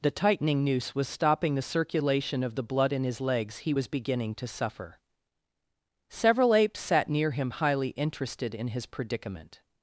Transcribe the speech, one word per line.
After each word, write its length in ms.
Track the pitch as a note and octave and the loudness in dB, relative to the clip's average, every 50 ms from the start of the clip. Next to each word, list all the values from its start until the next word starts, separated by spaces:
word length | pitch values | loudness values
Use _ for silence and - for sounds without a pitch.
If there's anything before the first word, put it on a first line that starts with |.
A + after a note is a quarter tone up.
The 100 | - D3 | 0 -2
tightening 520 | - - F#3+ G#3 G#3 - - D#3 D3 C#3 C#3 | -2 2 2 2 2 2 2 2 2 2 2
noose 320 | C#3+ C3+ B2+ - - - | 2 0 0 -2 -2 -4
was 120 | C#3 C#3 | -4 -4
stopping 480 | - - - E3 D3+ D#3 - - D#3 C#3+ | -4 -2 0 2 2 4 4 2 0 0
the 60 | C3+ | -2
circulation 800 | C3 - - E3 D#3+ - - D#3+ C#3+ C#3+ C#3 C#3 C#3 - - B2+ B2+ | -4 -2 -2 -2 -2 0 -2 0 2 2 2 2 0 -2 -2 -2 -2
of 120 | A#2+ A2+ | -2 -2
the 80 | B2+ A#2+ | -6 -6
blood 280 | G#2+ C3 C3+ C3+ C3+ | -2 2 2 2 2
in 120 | C#3+ C3 C3 | 2 0 -2
his 180 | B2+ A#2+ - | -2 -2 -2
legs 380 | C3 C3 B2+ A#2+ A2 G#2+ - - | -2 0 0 0 -2 -4 -8 -6
he 140 | - D#3+ | -4 -2
was 160 | D3 C#3 B2+ | 0 0 -2
beginning 480 | - - C3+ A2 - B2+ B2 A#2 G#2+ G#2+ | -2 -4 -4 -2 -2 -2 -2 -2 -4 -6
to 100 | - B2+ | -6 -8
suffer. 540 | A#2 - - B2 G#2+ - - F#2+ E2 - _ _ _ _ _ _ _ _ _ _ _ _ _ _ _ _ _ _ _ _ _ _ _ | -10 -6 -4 -6 -6 -4 -10 -14 -14 -14 _ _ _ _ _ _ _ _ _ _ _ _ _ _ _ _ _ _ _ _ _ _ _
Several 460 | - - - A3+ A#3 B3 B3+ A#3+ A3 | -6 2 4 4 6 6 4 6 6
apes 260 | G#3+ G#3+ G#3+ - - | 6 4 4 0 -8
sat 280 | - - F3+ D3+ - - | -2 2 2 2 2 2
near 240 | D3 D3 D#3 D#3 | 0 0 2 0
him 180 | B2 C#3+ C3+ B2+ | 0 -2 -2 -2
highly 380 | A#2+ - D#3+ D3 C#3+ C#3 C3+ B2 | -2 0 0 0 2 2 -2 -4
interested 640 | - - D3 D#3 - - C3+ B2 - - B2+ A2+ G#2 | -2 -2 -4 -4 -2 -4 -8 -8 -6 -6 -6 -6 -4
in 140 | G#2 A#2 B2 | -4 -6 -4
his 180 | A2 B2 A2+ | -4 -6 -8
predicament. 760 | _ - - B2 G#2 B2 A2 - G#2+ F#2+ E2 D#2+ D2+ - _ _ _ _ _ | _ -8 -8 -4 -4 -4 -4 -4 -8 -10 -10 -12 -16 -20 _ _ _ _ _